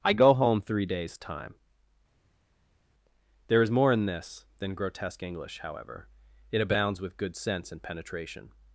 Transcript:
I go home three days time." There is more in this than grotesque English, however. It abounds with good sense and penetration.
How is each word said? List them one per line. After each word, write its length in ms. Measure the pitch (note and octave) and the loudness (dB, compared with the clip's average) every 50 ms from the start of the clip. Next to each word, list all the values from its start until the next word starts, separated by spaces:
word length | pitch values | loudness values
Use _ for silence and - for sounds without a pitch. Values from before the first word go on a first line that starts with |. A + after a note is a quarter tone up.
| - | 2
I 100 | G2 G#2 | 2 6
go 200 | G#2 B2+ C3+ C3+ | 8 8 8 8
home 280 | B2+ C3 A#2 A2+ G#2 | 8 6 4 4 2
three 240 | - - A2 G#2 G2+ | 0 0 -2 -2 0
days 320 | F2+ F#2+ F2 E2+ D#2+ - | -2 -2 -4 -4 -6 -10
time." 380 | - - - E2 D2 - - - _ _ _ _ _ _ _ _ _ _ _ _ _ _ _ _ _ _ _ _ _ _ _ _ _ _ _ _ _ _ _ _ _ _ _ _ _ _ | -14 -12 -10 -10 -10 -10 -14 -16 _ _ _ _ _ _ _ _ _ _ _ _ _ _ _ _ _ _ _ _ _ _ _ _ _ _ _ _ _ _ _ _ _ _ _ _ _ _
There 160 | - A2+ A#2 A2+ | 4 4 4 4
is 80 | G#2+ | 4
more 200 | A#2 B2+ C#3 C3+ | 4 4 4 4
in 140 | B2 A2+ G#2 | 4 2 2
this 400 | G2 F2 E2 - - - - _ _ _ _ | 0 -2 -6 -10 -14 -18 -20 _ _ _ _
than 160 | G2 G2 F#2+ | -8 -8 -4
grotesque 480 | F2+ G2+ F#2 - - G2+ F2+ - - F#2 | -4 -6 -6 -6 -6 -8 -8 -8 -8 -10
English, 360 | F2+ F2 E2 C#2 - - - | -10 -8 -10 -10 -12 -14 -12
however. 500 | - D#2+ D2+ - - - A#1 - - - _ - - - - _ - - | -12 -10 -10 -12 -12 -14 -16 -16 -16 -20 _ -20 -20 -20 -20 _ -12 -4
It 100 | - A2 | -2 -2
abounds 400 | A2 F#2 G#2+ G#2 G2+ G2+ G2+ F2+ | 0 2 2 0 2 0 -2 -4
with 160 | F#2+ F2+ - | -8 -10 -6
good 180 | - G#2 F#2 E2 | -6 -6 -6 -6
sense 360 | - - - G2 F2 E2+ - | -6 -4 -4 -4 -4 -6 -10
and 100 | - D#2+ | -14 -14
penetration. 720 | - - E2+ E2 - - - E2+ D#2+ - - - G#1+ A1 _ _ - - | -10 -10 -10 -10 -10 -10 -8 -10 -8 -10 -12 -16 -18 -20 _ _ -20 -20